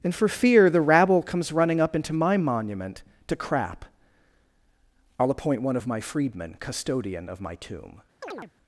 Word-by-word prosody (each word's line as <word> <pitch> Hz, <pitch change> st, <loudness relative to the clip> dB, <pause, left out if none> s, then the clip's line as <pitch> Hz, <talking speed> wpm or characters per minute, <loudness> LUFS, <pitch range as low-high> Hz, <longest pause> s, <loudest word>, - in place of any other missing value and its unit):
And 175 Hz, -1 st, -2 dB
for 215 Hz, -, +2 dB
fear 220 Hz, -3 st, +6 dB
the 175 Hz, -1 st, +3 dB
rabble 170 Hz, +4 st, +5 dB
comes 170 Hz, 0 st, -5 dB
running 165 Hz, +1 st, +1 dB
up 160 Hz, +1 st, 0 dB
into 155 Hz, 0 st, -4 dB
my 165 Hz, +5 st, +1 dB
monument, 105 Hz, -, -5 dB, 0.2 s
to -, -, -3 dB
crap, -, -, -5 dB, 1.3 s
I'll 125 Hz, +2 st, +1 dB
appoint 140 Hz, 0 st, -3 dB
one 130 Hz, -1 st, -2 dB
of 120 Hz, -2 st, -5 dB
my 115 Hz, -3 st, -4 dB
freedmen 110 Hz, -, -6 dB
custodian 95 Hz, -9 st, -7 dB
of 90 Hz, +1 st, -13 dB
my 90 Hz, -4 st, -11 dB
tomb. -, -, -17 dB
150 Hz, 160 wpm, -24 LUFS, 110-170 Hz, 1.3 s, fear